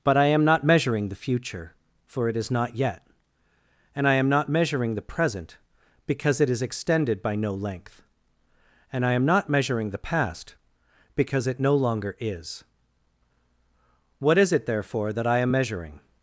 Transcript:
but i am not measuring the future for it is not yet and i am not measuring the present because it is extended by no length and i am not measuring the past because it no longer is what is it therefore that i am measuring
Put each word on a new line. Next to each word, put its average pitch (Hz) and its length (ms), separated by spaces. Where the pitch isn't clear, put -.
but - 140
i 143 80
am 151 180
not 160 200
measuring 127 460
the 98 60
future 120 600
for 120 220
it 110 80
is 113 140
not 120 260
yet 120 300
and 139 120
i 135 80
am 135 140
not 143 200
measuring 143 460
the 104 60
present 101 560
because 143 340
it 139 80
is 120 120
extended 127 600
by 107 140
no 104 180
length 98 480
and 127 140
i 123 80
am 123 120
not 185 240
measuring 127 420
the 98 60
past - 580
because 135 320
it 127 120
no 139 160
longer 113 440
is 95 440
what 151 180
is 190 140
it 160 140
therefore 107 480
that 113 140
i 120 120
am 123 140
measuring 98 500